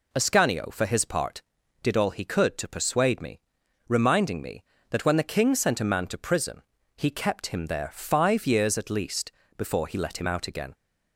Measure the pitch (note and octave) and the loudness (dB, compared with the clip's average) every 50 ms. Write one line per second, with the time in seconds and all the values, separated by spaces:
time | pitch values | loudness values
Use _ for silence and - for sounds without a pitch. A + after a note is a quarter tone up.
0 | _ _ _ C3+ - - - G#3 F3+ C3+ F#2 D2 - - - - A2 G2 A#2 G#2+ | _ _ _ -2 -2 4 4 4 4 4 2 -2 -6 -10 -2 -2 0 2 2 0
1 | - _ - E2 C#2 - - - _ _ _ _ _ _ _ _ - B2 G2+ A2+ | 0 _ -2 -2 -2 -2 -6 -14 _ _ _ _ _ _ _ _ -2 0 2 2
2 | G#2 G2 - - F#2+ - - G3+ F3 G#2 - - - - - F2 - - - B2 | 2 2 0 -6 -8 -2 2 2 2 2 0 -4 -12 -8 -6 -4 -4 0 2 4
3 | B2+ C3 A#2 - E2+ C2 A1 _ _ _ _ _ _ _ _ _ _ - A#2 A#2 | 4 4 2 0 -6 -12 -12 _ _ _ _ _ _ _ _ _ _ 0 2 4
4 | A#2 B2 D3+ G#3 G3+ C3+ F#2 D#2 C2+ B1+ G1+ - _ _ _ _ _ _ - A2+ | 4 4 4 4 2 0 -2 -6 -6 -10 -12 -14 _ _ _ _ _ _ -4 0
5 | - D3+ D3+ D#3+ D3+ - - G3+ A3 C4 C4+ - - D#3+ A#2+ - A2+ G#2 G2 F#2 | 2 4 2 2 0 0 2 2 4 4 2 2 2 0 0 0 0 0 0 0
6 | F2+ F2 - - - - F3 E3+ - - - - _ _ _ _ _ _ _ - | -2 -4 -8 -12 -2 0 0 0 0 -4 -8 -14 _ _ _ _ _ _ _ -2
7 | - D3 C#3+ - - G3+ - - - - - F2+ E2 D#2 E2 D2+ D2 D2 - - | -2 -2 -2 0 -2 -2 -2 -4 -8 -6 -6 -6 -4 -4 -4 -4 -4 -8 -10 -14
8 | - - D#3+ D3+ E3 F#3+ A3 A3+ - C#3 A#2 G#2+ G#2 A2 - A2+ - - G#2+ G#2+ | -2 0 2 4 4 4 2 0 2 2 2 4 4 2 0 -2 -4 -2 -2 -2
9 | F#2+ - - - - - _ _ _ _ _ - G#2 - - F2 D#2 - - G2 | -2 -4 -6 -8 -8 -8 _ _ _ _ _ -8 -4 -2 0 0 0 -2 -2 -4
10 | E2+ D2+ - - F2+ F2+ F2 F2+ - - - D2+ C#2+ C2+ - _ _ _ _ _ | -4 -4 -4 -4 -4 -2 -2 -4 -6 -8 -8 -10 -10 -10 -14 _ _ _ _ _
11 | _ _ _ | _ _ _